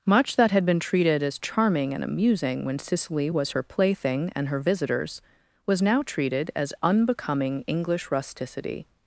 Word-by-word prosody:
Much 230 Hz, +7 st, +5 dB
that 235 Hz, -3 st, +6 dB
had 195 Hz, -2 st, +4 dB
been 175 Hz, -1 st, +3 dB
treated 165 Hz, -4 st, +2 dB
as 140 Hz, -3 st, -3 dB
charming 160 Hz, -, +1 dB
and -, -, -5 dB
amusing 185 Hz, -, 0 dB
when 135 Hz, +1 st, -3 dB
Cicely 155 Hz, -3 st, -2 dB
was 150 Hz, -4 st, -1 dB
her 130 Hz, -, -2 dB
plaything 175 Hz, -4 st, 0 dB
and 140 Hz, 0 st, -2 dB
her 140 Hz, -1 st, -2 dB
visitors 185 Hz, +7 st, -1 dB, 0.4 s
was 195 Hz, -2 st, +1 dB
now 225 Hz, +8 st, +4 dB
treated 140 Hz, -, -2 dB
as 145 Hz, -1 st, -3 dB
unbecoming 160 Hz, -, +1 dB
English 170 Hz, +2 st, -2 dB
rusticity. 135 Hz, -2 st, -6 dB
165 Hz, 160 wpm, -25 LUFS, 140-195 Hz, 0.4 s, that